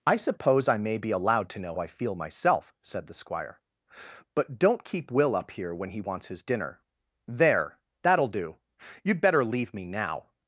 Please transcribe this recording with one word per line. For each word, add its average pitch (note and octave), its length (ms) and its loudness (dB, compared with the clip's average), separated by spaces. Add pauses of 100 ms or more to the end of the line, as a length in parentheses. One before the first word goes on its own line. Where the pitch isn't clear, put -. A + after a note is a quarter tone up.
"I F3 80 4
suppose C#3 520 2
I A#2+ 100 2
may A2 200 -2
be G#2+ 140 -4
allowed G2+ 380 2
to - 100 -10
know F2 180 -8
I E2+ 80 -4
feel G#2 300 -6
myself," E2+ 680 0
said E2+ 240 -10
the F2 80 -16
squire. - 460 -10 (760)
"But C#3 240 -2
don't A3+ 260 4
keep - 280 -6
Will C3 240 2
up - 160 -4
here F2 220 -6
when F#2 160 -6
he G#2+ 100 -8
wants F#2+ 300 -8
his F2+ 140 -12
dinner. G#2 380 -4 (480)
There; A#2+ 520 2 (220)
that'll E3+ 260 4
do. F2+ 280 -6 (480)
You'd F#3 160 0
better E3 240 4
leave A#2 300 -2
me F#2+ 100 -10
now." F2+ 440 -6 (200)